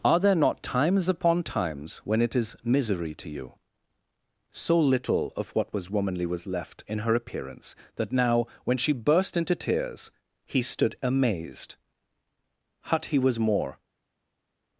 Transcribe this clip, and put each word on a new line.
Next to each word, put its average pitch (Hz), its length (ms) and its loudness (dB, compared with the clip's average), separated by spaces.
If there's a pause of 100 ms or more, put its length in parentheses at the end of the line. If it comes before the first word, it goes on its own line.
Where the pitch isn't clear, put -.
Are 151 160 4
there 196 160 4
not 151 280 2
times 165 440 2
upon 170 360 2
times 80 600 -4
when 110 180 4
it 117 120 0
is 117 300 0
misery 107 520 0
to - 120 -12
you?" 69 280 -10 (920)
So - 300 2
little 120 560 2
of - 180 -6
what 110 200 0
was 92 160 -4
womanly 95 340 0
was 87 220 -4
left - 400 -6
in 107 140 -4
her 113 140 0
appearance, 67 640 -6 (200)
that 107 140 -4
now, 120 360 2 (180)
when 127 140 0
she 147 160 0
burst 147 420 0
into 170 180 0
tears, 76 560 -4 (360)
he 131 160 0
stood - 400 0
amazed. 113 760 -2 (1080)
Hut - 260 0
he 143 60 2
was 127 200 2
more 101 400 0 (1000)